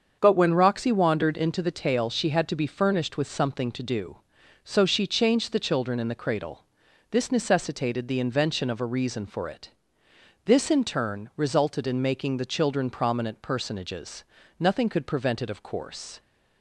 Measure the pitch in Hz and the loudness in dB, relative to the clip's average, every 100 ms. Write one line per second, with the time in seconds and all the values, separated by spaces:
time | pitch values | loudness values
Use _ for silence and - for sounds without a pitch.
0 | _ _ 208 202 170 170 185 202 254 208 | _ _ 6 8 6 6 4 4 0 4
1 | 170 156 160 156 160 175 170 - 156 123 | 4 4 0 0 -2 0 -4 -2 0 0
2 | 117 - 165 156 156 151 147 - 196 196 | 0 -2 0 0 0 -2 -4 0 0 0
3 | 147 - - - 139 139 123 - 123 117 | -2 -4 -6 0 -2 0 -4 -4 -4 -4
4 | 85 73 _ _ - _ - - 190 - | -4 -14 _ _ -20 _ -2 2 4 2
5 | 196 - 226 226 - 214 - 143 123 120 | 0 2 2 2 0 -4 0 -2 0 -2
6 | 117 117 - 107 82 - _ _ _ _ | -4 -4 -4 -4 -6 -12 _ _ _ _
7 | _ 233 - 247 - 180 - 143 123 120 | _ -2 0 -2 2 0 0 -4 -4 -4
8 | 123 131 123 127 156 - 131 113 120 127 | -2 -2 0 2 0 0 -2 -2 -2 -2
9 | 127 117 101 - 85 - - _ _ _ | -2 -4 -6 -6 -8 -10 -18 _ _ _
10 | _ _ - _ - 262 - 302 240 139 | _ _ -20 _ 4 4 4 0 2 -2
11 | 113 101 110 - 147 151 147 - 131 127 | -2 -6 -10 -4 2 2 2 0 -2 0
12 | 135 131 143 131 127 - 151 139 127 - | 0 -2 -2 -4 -4 0 0 0 -4 -2
13 | 120 120 113 - - 127 - 104 92 90 | 0 0 -4 -8 -6 -6 -4 -8 -8 -10
14 | 73 - _ - - _ 170 202 226 170 | -12 -18 _ -20 -20 _ 0 2 0 -2
15 | - 143 127 113 107 104 - 92 - - | -2 -2 -2 -2 -6 -8 -8 -8 -8 -14
16 | - - _ _ _ _ | -16 -18 _ _ _ _